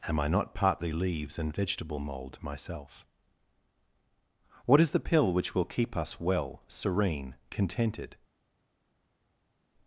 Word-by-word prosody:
Am 80 -2 0
I 75 - +1
not 95 +6 0
partly 95 -3 +1
leaves 80 -2 -3
and 80 -1 -2
vegetable 80 -5 -1
mould 70 -2 -8
myself? 75 +1 -7 1.6
What 140 +4 +8
is 165 -2 +5
the - - +3
pill 150 - +3
which 90 - -1
will - - +2
keep - - -2
us - - -1
well, 90 +2 -1
serene, 80 -9 0
contented? 105 +4 -1
85 Hz, 120 wpm, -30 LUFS, 75-95 Hz, 1.6 s, What